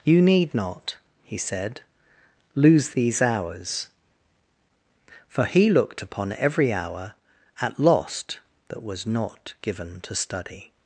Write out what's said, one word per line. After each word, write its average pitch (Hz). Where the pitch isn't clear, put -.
'You 170
need 180
not,' 95
he -
said, 98
'lose 151
these 120
hours.' 92
For -
he 202
looked 143
upon 98
every 143
hour 90
at -
lost -
that -
was 98
not 110
given 90
to -
study. -